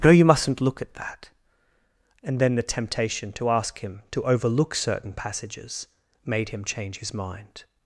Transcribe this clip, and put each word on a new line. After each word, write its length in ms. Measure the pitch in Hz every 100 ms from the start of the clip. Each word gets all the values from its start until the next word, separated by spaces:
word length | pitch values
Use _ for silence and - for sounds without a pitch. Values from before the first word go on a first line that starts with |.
No, 60 | 151
you 160 | 170
mustn't 360 | 160 151 - 131
look 200 | 131 -
at 140 | -
that." 340 | - - - - _ _ _ _ _ _ _ _ _
And 180 | 185 131
then 140 | 127
the 80 | 120
temptation 680 | - - 113 - 113 - 104
to 180 | - 120
ask 300 | 117 104 -
him 200 | 101 95 _
to 140 | -
overlook 500 | 123 123 120 120 156
certain 400 | - - 101 101
passages 720 | - 104 - 107 - - - - _ _ _
made 240 | - 110 110
him 160 | 107
change 320 | 101 - 98 95
his 160 | -
mind. 520 | 107 92 92 104 - - _